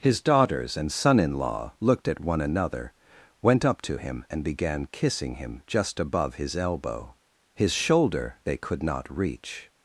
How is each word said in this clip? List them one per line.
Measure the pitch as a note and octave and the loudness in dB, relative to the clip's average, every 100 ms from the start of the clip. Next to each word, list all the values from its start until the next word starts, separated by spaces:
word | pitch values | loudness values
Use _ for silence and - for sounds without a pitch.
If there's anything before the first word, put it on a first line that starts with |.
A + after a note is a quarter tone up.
His | C#3 A2+ | 4 2
daughters | - C#3+ C3 C#2 B1 - | 4 6 4 2 -4 -4
and | D#2 | -4
son | - C#3+ B2+ | 2 4 6
in | D#2 | 4
law | C#2 B1+ A1 A1+ _ | 0 -2 -4 -8 _
looked | A2+ B2 - | 0 2 0
at | D#2 | -4
one | E2 E2 | -2 0
another, | D2 F2 E2+ B1 A#1+ _ _ - _ _ | 0 0 -2 -4 -10 _ _ -20 _ _
went | A2+ B2+ C#3+ | 2 4 2
up | - | -2
to | - C#2 | -4 -6
him | C2+ B1+ - | -4 -8 -6
and | D#2 | -4
began | D2+ C#2+ E2+ D2 C#2+ | -4 -2 -2 -2 -6
kissing | - D3 - C2+ | -2 -2 -2 -6
him | A#1+ B1 A#1+ - | -6 -10 -12 -4
just | A2 - - | -2 -2 -4
above | D2+ F2 C#2+ - | -2 0 -2 -2
his | C#2+ E2+ | -6 -2
elbow. | F2+ D#2+ C#2 A1+ B1 - _ _ _ - | -2 -2 -4 -8 -10 -20 _ _ _ 0
His | G2+ | 2
shoulder | - - E3 C3+ D2 A#1+ - | 2 4 4 4 0 -4 -6
they | - C#2 | -4 -4
could | - D#2 | -4 -2
not | D#2+ C2 - | -2 -2 -6
reach. | D2+ F#2 A#1+ - - - _ | -2 -2 -2 -12 -16 -18 _